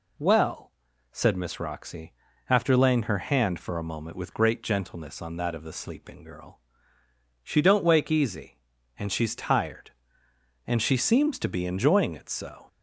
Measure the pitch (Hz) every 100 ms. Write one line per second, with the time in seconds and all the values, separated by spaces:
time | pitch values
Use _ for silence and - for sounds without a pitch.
0 | _ _ 151 214 120 - - _ _ _
1 | _ - 117 92 87 - 80 76 - 82
2 | 80 _ _ _ _ 127 - 127 131 123
3 | 110 101 - 139 104 87 - 85 80 78
4 | 80 82 90 - 110 117 - 101 95 85
5 | 76 - 85 85 87 82 80 - - 76
6 | - 78 78 76 - - _ _ _ _
7 | _ _ _ _ - 156 156 202 165 160
8 | 147 156 131 90 - _ _ _ _ -
9 | 101 - 113 - - 127 82 - - _
10 | _ _ _ _ _ _ - 117 - 131
11 | - 247 294 - 98 92 90 95 127 196
12 | 120 78 - - - - - _